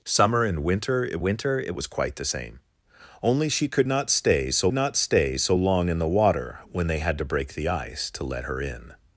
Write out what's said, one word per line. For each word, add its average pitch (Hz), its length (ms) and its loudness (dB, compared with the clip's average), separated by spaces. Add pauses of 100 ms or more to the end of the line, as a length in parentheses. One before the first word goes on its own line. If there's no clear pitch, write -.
Summer 113 400 4
and 85 200 0
winter 104 400 0
it 85 180 -4
winter 113 380 0
it 90 160 -6
was - 120 -6
quite 65 280 -4
the 71 100 -8
same; 60 360 -8 (640)
only 139 260 4
she 143 200 0
could 131 200 2
not 135 240 -2
stay 69 400 2
so - 220 2
not 135 240 -2
stay 71 400 2
so 92 180 2
long 92 340 4
in 82 100 0
the 82 100 0
water 82 520 2 (120)
when 87 160 0
they 80 100 0
had 78 200 -2
to 76 80 -2
break 69 280 -2
the 76 140 -4
ice 80 440 -6
to - 120 -8
let 64 220 -6
her 65 140 -6
in. 65 340 -8 (240)